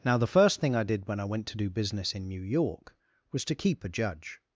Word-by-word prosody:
Now 125 -1 +4
the 120 -1 +2
first 195 - +7
thing 145 -6 +1
I 115 - +2
did 105 -2 -2
when 105 -2 -3
I 100 - -3
went 110 +2 -4
to 110 - -7
do 105 -2 -1
business 100 -1 -2
in 95 -1 -7
New 95 -1 -8
York, 140 - -2 0.3
was 135 - -2
to 155 - -1
keep 195 -2 0
a 100 - -6
judge." 90 -4 -5
110 Hz, 265 wpm, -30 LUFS, 100-125 Hz, 0.3 s, first